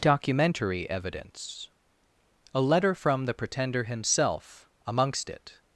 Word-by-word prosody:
"Documentary 140 - +2
evidence. 95 -1 -8 0.9
A 130 - +3
letter 175 +8 +4
from 135 -6 +1
the 120 - -1
Pretender 130 -2 -2
himself 115 -2 0 0.2
amongst 130 +3 0
it." - - -15
130 Hz, 105 wpm, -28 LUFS, 115-145 Hz, 0.9 s, letter